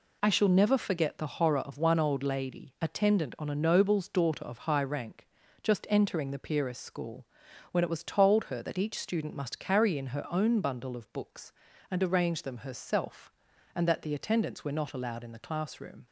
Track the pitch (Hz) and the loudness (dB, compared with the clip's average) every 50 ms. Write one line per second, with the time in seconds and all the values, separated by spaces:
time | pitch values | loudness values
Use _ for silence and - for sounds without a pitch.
0 | _ _ _ _ - 214 196 - 208 190 180 185 202 214 269 247 - - 185 160 | _ _ _ _ 2 2 4 4 4 6 6 6 6 6 4 0 0 -2 0 0
1 | 160 147 - - 160 143 - - 175 160 151 139 - - 110 139 160 165 165 165 | 0 -2 -2 -4 -6 -6 0 2 2 4 4 2 -2 -4 -4 0 2 2 4 4
2 | 156 147 143 131 139 139 135 135 135 131 131 - - 131 _ _ 165 156 _ - | 2 2 0 0 0 -2 -2 -2 -4 -6 -8 -12 -16 -18 _ _ -4 -4 _ 0
3 | 208 208 208 190 156 127 - - 156 151 147 147 156 165 170 185 202 190 208 202 | 2 4 4 2 0 -2 -6 -6 -6 -4 -2 0 2 4 6 6 6 4 2 0
4 | 175 - - 185 170 165 151 - - - 120 - - - 151 143 139 131 147 135 | 0 0 0 2 2 2 0 -2 -6 -10 -10 -6 -2 0 0 0 0 -2 -4 -6
5 | 117 110 - - _ _ _ _ _ _ _ _ - - 208 - - - 208 208 | -6 -8 -12 -18 _ _ _ _ _ _ _ _ 0 0 0 0 2 2 4 4
6 | 208 196 - 160 139 135 139 135 - - 156 147 139 127 123 - - - _ 147 | 4 2 0 -4 -2 -4 -6 -8 -4 -2 0 0 0 -2 -6 -10 -14 -12 _ -8
7 | 135 117 110 - - _ _ _ - - - - - - - 175 170 156 165 151 | -8 -8 -10 -12 -16 _ _ _ -20 -20 -20 -20 -20 -4 0 0 0 0 -2 -6
8 | - - - - 196 196 208 220 - - 135 120 - - - - 202 220 - - | -6 -4 4 6 6 6 6 4 2 -2 -6 -6 -6 -6 -4 -4 -4 -4 -4 -10
9 | - - - 160 147 151 147 139 135 123 - _ - - 190 208 226 214 165 139 | -8 -4 -4 -4 -4 -4 -6 -6 -8 -8 -8 _ -2 2 2 4 4 2 0 -2
10 | 135 127 120 143 - - 170 185 208 226 240 214 160 143 127 123 131 131 123 120 | -4 -4 -4 -6 -4 -2 0 0 2 2 2 2 0 0 -2 -4 -6 -6 -6 -8
11 | 110 _ _ 135 113 _ _ - - - _ _ _ _ - - - _ 185 175 | -10 _ _ -8 -8 _ _ -20 -20 -20 _ _ _ _ -20 -20 -8 _ -2 0
12 | 190 175 180 180 175 175 170 - - 135 123 113 - 135 123 - - - - 190 | 0 2 2 2 2 2 0 -2 -6 -8 -10 -8 -8 -10 -10 -10 -6 -2 -2 -2
13 | 127 - - - - - _ _ _ _ _ _ _ _ _ 180 175 165 160 - | -2 -2 -10 -18 -20 -20 _ _ _ _ _ _ _ _ _ -2 0 0 0 0
14 | - 151 147 143 - - 220 233 185 131 107 - - 143 143 156 151 131 - 131 | -2 -6 -6 -6 -2 0 0 0 0 -2 -6 -6 -6 -4 -2 -2 -4 -4 -4 -6
15 | 123 120 117 117 117 117 117 113 - - 160 156 156 - - - 135 - - - | -6 -6 -6 -8 -10 -12 -14 -14 -8 -6 -4 -4 -4 -6 -8 -14 -14 -14 -14 -16
16 | 127 _ | -20 _